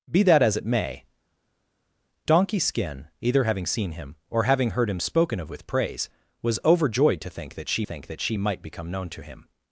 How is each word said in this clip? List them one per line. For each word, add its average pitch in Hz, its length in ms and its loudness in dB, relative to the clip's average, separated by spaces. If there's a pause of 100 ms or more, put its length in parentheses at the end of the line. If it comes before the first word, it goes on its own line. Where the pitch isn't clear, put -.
Be 165 140 4
that 165 180 8
as 110 160 4
it - 80 -4
may, 92 400 -2 (1200)
Donkey 185 340 2
skin, 73 480 -4 (140)
either 123 220 2
having 98 220 0
seen 98 260 -4
him, 73 260 -12 (120)
or 113 140 0
having 127 280 2
heard 110 180 0
him 92 100 -2
spoken 160 400 0
of 78 80 -8
with - 180 -12
praise, 113 440 -4 (320)
was 117 240 -2
overjoyed 143 560 2
to 85 80 -8
think 76 240 -10
that - 160 -10
she 107 160 -2
think 78 240 -8
that 80 160 -10
she 113 160 -2
might 98 260 -2
become 85 280 -8
known 92 180 -6
to - 140 -12
him. - 260 -16 (220)